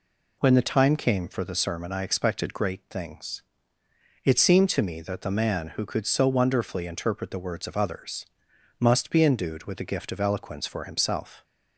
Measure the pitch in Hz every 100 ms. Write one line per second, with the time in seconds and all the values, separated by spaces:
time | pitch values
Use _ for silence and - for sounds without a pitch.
0 | _ _ _ _ 135 127 - 139 135 151
1 | - 98 87 - 92 90 - 85 87 95
2 | 95 - 117 - - - 101 95 _ 98
3 | 82 78 - - _ _ _ _ _ _
4 | _ _ - 123 - 180 190 - 98 80
5 | 80 92 101 101 113 92 80 - 104 113
6 | 104 - 135 131 127 127 - 92 87 85
7 | 113 101 92 95 90 85 - 104 98 -
8 | - - - _ _ _ _ _ 120 123
9 | - 165 156 120 87 80 - 95 95 92
10 | - 92 101 101 - 73 - 80 73 80
11 | - 87 - - _ _ _